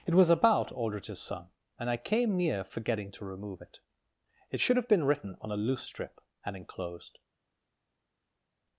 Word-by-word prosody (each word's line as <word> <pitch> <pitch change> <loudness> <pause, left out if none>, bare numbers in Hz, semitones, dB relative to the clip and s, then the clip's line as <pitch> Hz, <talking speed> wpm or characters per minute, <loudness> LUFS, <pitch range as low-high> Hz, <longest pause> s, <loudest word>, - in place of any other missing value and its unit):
It 170 - +2
was 180 -2 +9
about 220 +6 +5
Aldrich's 105 -4 -3
son, 90 -3 -5 0.3
and 120 - -2
I 120 - +2
came 215 - +2
near 165 - +1
forgetting 105 0 -3
to 100 - -9
remove 95 -1 -8
it. - - -15 0.7
It - - -3
should 250 - +5
have 245 -1 0
been 205 -9 +5
written 140 -9 +1
on 110 - -7
a 105 - -1
loose 120 +5 0
strip - - -7 0.3
and 100 -1 -3
enclosed. 90 -1 -9
115 Hz, 165 wpm, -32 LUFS, -, 0.7 s, was